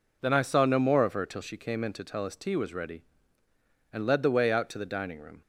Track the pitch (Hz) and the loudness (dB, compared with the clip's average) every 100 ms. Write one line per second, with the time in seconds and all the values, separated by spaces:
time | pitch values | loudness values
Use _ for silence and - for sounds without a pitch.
0 | _ _ 131 139 127 147 135 131 131 143 | _ _ 0 0 2 4 4 4 4 4
1 | 107 101 90 101 - 107 - 113 113 101 | 4 0 -6 -8 -12 -10 -6 -4 -4 -8
2 | 95 107 98 - 196 185 95 87 82 82 | -8 -6 -6 -6 -4 -2 -2 -6 -8 -10
3 | _ _ _ _ _ _ _ _ _ 113 | _ _ _ _ _ _ _ _ _ -4
4 | 107 139 139 123 117 113 110 104 95 98 | 0 2 4 4 4 2 0 -8 -6 -6
5 | 95 78 76 80 | -6 -8 -14 -18